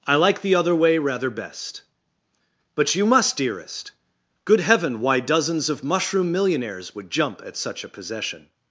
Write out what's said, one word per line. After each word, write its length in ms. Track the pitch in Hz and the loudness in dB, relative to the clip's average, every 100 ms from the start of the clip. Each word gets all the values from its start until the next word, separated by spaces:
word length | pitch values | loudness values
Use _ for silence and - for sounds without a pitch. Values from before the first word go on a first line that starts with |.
| - | 2
"I 80 | |
like 260 | 143 185 196 | 2 4 2
the 140 | 202 | 2
other 200 | 180 170 | 2 4
way 220 | 165 165 165 | 4 4 4
rather 320 | 139 123 131 | 0 -2 -4
best." 520 | 110 85 - - - _ _ _ _ _ _ _ _ _ | -6 -10 -12 -14 -16 _ _ _ _ _ _ _ _ _
"But 200 | - 147 | -2 0
you 100 | 180 | 2
must, 300 | 208 254 - - | 4 4 2 -2
dearest! 540 | 131 92 80 - - _ _ _ _ _ | -2 -4 -10 -14 -14 _ _ _ _ _
Good 160 | - 208 | 2 4
heaven, 380 | 170 226 160 113 | 6 2 2 0
why 200 | 127 131 | 2 2
dozens 500 | 123 160 156 165 139 | 2 0 2 -2 -2
of 140 | 135 | -4
mushroom 480 | 135 180 - 190 180 | -2 -2 0 0 0
millionaires 640 | 175 196 151 117 92 90 | 2 2 0 -2 -8 -10
would 140 | 104 95 | -12 -6
jump 320 | 156 143 98 | -2 -2 -4
at 120 | 98 - | -12 -8
such 260 | 120 - | -8 -8
a 60 | - | -12
possession! 580 | - 90 110 - 78 73 _ _ | -14 -10 -8 -8 -10 -18 _ _